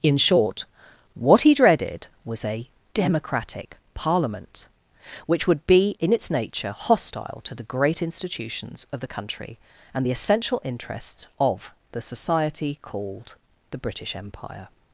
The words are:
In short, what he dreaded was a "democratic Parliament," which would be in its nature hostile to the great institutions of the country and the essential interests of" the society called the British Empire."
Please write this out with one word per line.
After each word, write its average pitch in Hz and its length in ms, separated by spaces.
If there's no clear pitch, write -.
In 143 140
short, 113 480
what 135 280
he 302 120
dreaded 151 540
was 113 180
a 113 240
"democratic - 800
Parliament," 139 720
which - 180
would 160 220
be 190 320
in 165 120
its 220 200
nature 113 400
hostile - 720
to - 100
the 117 160
great 143 320
institutions - 920
of 123 100
the - 120
country - 460
and 131 140
the 123 60
essential 220 520
interests - 640
of" 117 360
the 117 100
society 151 800
called 101 540
the 135 60
British - 380
Empire." 101 540